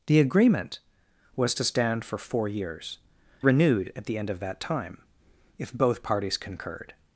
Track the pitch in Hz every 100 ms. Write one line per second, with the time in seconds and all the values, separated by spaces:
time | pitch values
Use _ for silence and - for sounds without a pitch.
0 | - 156 135 180 240 131 - - _ _
1 | _ _ _ - 123 - 123 - 117 113
2 | - 104 - 120 104 104 90 80 - -
3 | _ _ _ _ 135 131 170 110 90 -
4 | - 107 104 92 95 - - 156 87 -
5 | _ _ _ _ _ - - 120 127 117
6 | - 104 98 - - 92 - 85 - -
7 | _